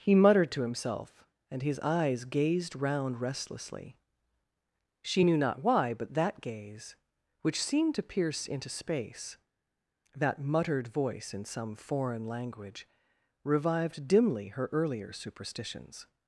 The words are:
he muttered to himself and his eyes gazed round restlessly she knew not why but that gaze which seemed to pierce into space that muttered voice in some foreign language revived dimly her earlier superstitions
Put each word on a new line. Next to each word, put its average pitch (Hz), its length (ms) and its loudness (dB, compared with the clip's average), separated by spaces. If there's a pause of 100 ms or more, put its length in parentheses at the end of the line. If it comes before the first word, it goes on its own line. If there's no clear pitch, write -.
he 202 120 6
muttered 196 380 8
to 135 100 -2
himself - 640 -6 (240)
and 131 100 -6
his 143 200 -2
eyes 143 440 2
gazed 156 500 0
round 135 460 -2
restlessly - 800 -8 (1040)
she - 200 2
knew 175 160 6
not 131 240 0
why 165 320 2
but 113 200 -8
that 160 260 0
gaze 110 560 -12 (460)
which 160 200 0
seemed 302 340 2
to 196 80 -2
pierce - 440 -2
into 135 220 -6
space - 680 -6 (800)
that 147 240 0
muttered 147 480 0
voice 131 460 -4
in 98 100 -6
some 110 320 -8
foreign 127 480 -4
language 110 640 -10 (560)
revived 156 640 0
dimly 160 420 4
her 127 220 -4
earlier 131 400 -2
superstitions - 960 -12 (200)